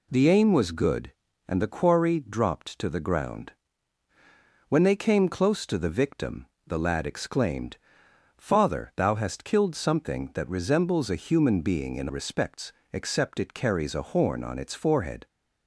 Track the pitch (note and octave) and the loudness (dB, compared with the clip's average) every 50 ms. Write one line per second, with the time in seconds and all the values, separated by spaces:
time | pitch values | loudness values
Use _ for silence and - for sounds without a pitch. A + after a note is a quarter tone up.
0 | _ _ C3+ B2+ C3+ D#3+ F#3 G#3 G#3+ A3 F#3+ C#3 G#2 E2+ E2+ D#2+ F2+ E2+ C2 A#1 | _ _ 2 4 6 6 6 6 6 6 6 4 2 2 0 0 0 0 0 0
1 | B1 C#2 _ _ _ _ _ _ _ - F2+ F#2 G#2 G#2 - - - F3 E3+ E3+ | -6 -10 _ _ _ _ _ _ _ -2 0 0 0 -2 -2 2 4 4 4 4
2 | E3 E3 E3+ D#3+ C3 G#2 G2 A2 A2+ F#2 D#2 - - - - _ - F2+ D2 F2 | 2 0 0 -2 -4 -6 -2 0 0 0 0 -4 -8 -18 -10 _ -6 -4 -4 -4
3 | D2+ F2 F2+ D#2 C2+ B1 A1 A1 A#1+ - _ _ _ _ _ _ _ _ _ _ | -2 -2 -2 -2 -2 -6 -8 -12 -14 -16 _ _ _ _ _ _ _ _ _ _
4 | _ _ _ _ _ - _ _ _ _ _ _ _ _ C#3 D#3 F3 F#3+ G3+ G3 | _ _ _ _ _ -20 _ _ _ _ _ _ _ _ 4 4 6 4 4 2
5 | - A3+ G#3+ G3+ F#3+ E3 - - F#3 G#3 G#3+ - - - - F2+ D#2+ E2+ D#2 G#2+ | 2 2 4 4 4 2 2 2 2 2 2 -2 -4 -4 -4 -2 -2 -2 0 0
6 | C#3 - - - - B1 A#1+ B1 B1+ _ _ _ _ _ E2 D#2+ D#2+ F2 E2+ D#2+ | -2 -2 -2 -8 -8 -8 -8 -10 -14 _ _ _ _ _ -4 -2 0 0 0 -2
7 | C#2+ D2 - - - - - C#3+ A#2+ F2+ C#2+ C2 B1 A#1+ - _ _ _ _ _ | -2 -6 -8 -10 -14 -4 -2 0 0 0 -2 -4 -6 -10 -12 _ _ _ _ _
8 | _ _ _ _ _ _ _ _ - - G3 G#3+ G#3 C#3+ E2+ B1+ A1+ - _ - | _ _ _ _ _ _ _ _ -2 0 2 4 4 2 0 -4 -8 -8 _ 0
9 | F#2 G2+ A2 G#2+ A2 F#2+ - - - - - G#3 G#3 F#3 D#3 - - D#3 D#3+ D#3+ | 0 0 2 0 -2 -4 -6 -8 -6 0 2 2 2 2 -2 -2 -2 0 0 0
10 | - - C2+ B1+ C2+ - - - D2 B1+ F2+ F#2 F2 G#2 C#3+ E3 F3+ E3+ F3+ E3 | -2 -4 -4 -4 -6 -6 -6 -8 -6 -4 -4 -4 0 0 0 0 2 0 -2 -2
11 | B2+ G2+ F2+ D#2+ - - D#3+ E3 D3+ C3 G#2+ F2+ D2+ G2+ F2+ D2+ C2+ B1+ B1+ C2+ | -2 -2 -4 -6 -2 0 2 4 4 4 2 2 2 0 -2 0 -2 -4 -6 -6
12 | C2+ C#2+ C#2 C#2 - - - - A2+ - _ - - - _ _ _ _ - - | -6 -6 -6 -8 -8 -6 -4 -4 -4 -4 _ -14 -16 -16 _ _ _ _ -10 -8
13 | - - - - C#3 - - - G2 - _ - - A#2 G2 E2+ D#2 C#2 - D2+ | -6 -4 -2 -2 -2 -2 -2 -6 -6 -6 _ -2 0 0 0 0 -2 -2 -4 -6
14 | C2+ - - F3+ D#3 F#2+ C2 A#1+ A#1+ A#1+ B1 C2 C2+ - - - - D#3+ D#3 C3+ | -8 -2 0 0 0 0 0 -4 -6 -8 -8 -8 -8 -10 -12 -4 0 0 0 0
15 | F2 C#2 A#1 A#1 - _ _ _ _ _ _ _ _ | -2 -6 -10 -12 -14 _ _ _ _ _ _ _ _